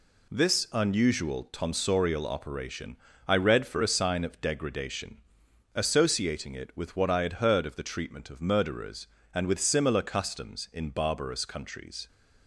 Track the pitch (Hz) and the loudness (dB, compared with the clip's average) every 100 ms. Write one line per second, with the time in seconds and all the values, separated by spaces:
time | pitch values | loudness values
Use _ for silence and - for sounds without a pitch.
0 | _ _ _ 107 175 - - 117 104 101 | _ _ _ 0 2 2 0 0 2 4
1 | 123 113 80 65 64 - 82 82 - 95 | 4 2 -2 -4 -8 -4 -4 -2 2 2
2 | 90 78 69 71 - 69 65 - 52 65 | 2 0 -2 -6 -6 -8 -8 -10 -12 -14
3 | - - - 95 98 120 127 - 110 - | -20 -14 2 4 6 6 4 0 2 2
4 | 92 87 85 - 82 73 76 71 67 - | 2 0 -2 -2 -4 -2 -6 -6 -6 -8
5 | - - _ _ _ _ _ 107 104 147 | -10 -16 _ _ _ _ _ -2 4 6
6 | 160 - 87 78 73 65 65 - 85 - | 6 4 0 -2 -8 -10 -10 -8 -6 0
7 | 92 90 87 87 117 101 73 - 82 - | 2 4 0 2 4 4 0 -6 -8 -6
8 | 82 69 - 69 87 104 80 60 52 53 | -6 -10 -14 -6 2 2 2 -4 -10 -12
9 | - _ _ 90 90 95 - 143 139 107 | -18 _ _ -2 0 2 2 4 4 2
10 | - 101 - - 58 50 - 82 78 73 | 2 -4 -4 -8 -10 -10 -10 -6 -4 0
11 | 78 76 67 64 - 78 69 - 50 - | -2 -2 -4 -6 -8 -8 -10 -14 -12 -14
12 | - _ _ _ | -14 _ _ _